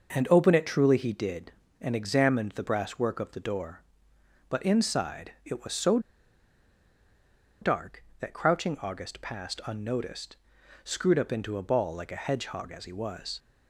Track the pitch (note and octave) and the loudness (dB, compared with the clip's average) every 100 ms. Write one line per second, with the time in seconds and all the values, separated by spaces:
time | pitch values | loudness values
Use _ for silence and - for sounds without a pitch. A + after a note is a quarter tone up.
0 | _ C3+ B2+ F3 F3 E3 D#3 - C#3 B2+ | _ -2 6 8 8 6 4 4 6 4
1 | A#2+ G#2 G2+ E2+ - _ _ _ C3 A#2 | 2 -2 -4 -4 -12 _ _ _ -4 -4
2 | G2+ C3+ C3+ B2+ G#2 - G2+ G#2+ G2 - | 2 4 4 2 -2 -6 -2 0 -2 -2
3 | A#2 - G#2 - G#2+ G2+ E2+ F2+ _ _ | -2 -2 -8 -6 -4 -4 -6 -12 _ _
4 | _ _ _ _ _ C3 F#3+ G#3+ G#3+ C3+ | _ _ _ _ _ -2 2 2 2 -2
5 | E2 - - - - - - - F3+ A#3+ | -2 -8 -16 -18 -10 -8 -6 0 4 2
6 | - _ _ _ _ _ _ _ _ _ | 0 _ _ _ _ _ _ _ _ _
7 | _ _ _ _ _ _ - A#2 - - | _ _ _ _ _ _ 0 0 -4 -18
8 | - - - - D#3 E3+ F#3 D3 G2 F#2+ | -20 -12 -12 0 2 2 -2 -4 -6 -8
9 | F2+ - - G#2+ F#2 - - G#2+ G#2 B2 | -10 -12 -12 -10 -10 -10 -8 -6 -4 -4
10 | - - - - _ _ _ - - - | -4 -10 -14 -18 _ _ _ -20 -10 -2
11 | F#3 D#3 A#2 A2+ G#2+ G2+ F#2 B2+ F#2 E2+ | 2 4 2 -4 -4 -6 0 0 0 -6
12 | F2 F2+ - C3+ - F#2+ F2 - - F#2 | -10 -8 -4 -4 -4 -10 -10 -14 -12 -8
13 | A2 F2+ - - _ _ | -8 -8 -10 -12 _ _